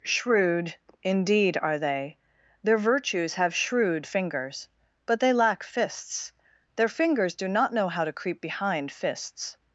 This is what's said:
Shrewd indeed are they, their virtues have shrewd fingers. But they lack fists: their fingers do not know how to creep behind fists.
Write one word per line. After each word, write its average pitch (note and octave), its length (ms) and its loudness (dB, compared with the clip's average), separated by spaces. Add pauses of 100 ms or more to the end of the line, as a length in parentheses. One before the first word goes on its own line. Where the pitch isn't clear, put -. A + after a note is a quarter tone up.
Shrewd F3 720 2 (280)
indeed F#3+ 560 2
are D#3 180 0
they, C#3+ 400 -4 (460)
their A3 140 4
virtues G#3+ 580 0
have F3 200 2
shrewd F3+ 520 0
fingers. D3 640 -6 (380)
But A#3 140 0
they B3+ 120 4
lack A3+ 320 2
fists: - 680 -6 (440)
their A3+ 120 2
fingers B3+ 460 2
do F#3+ 140 -6
not A3 240 2
know G#3 160 0
how E3+ 160 -2
to D#3 80 -2
creep E3+ 280 -6
behind D#3+ 520 -4
fists. - 640 -8 (180)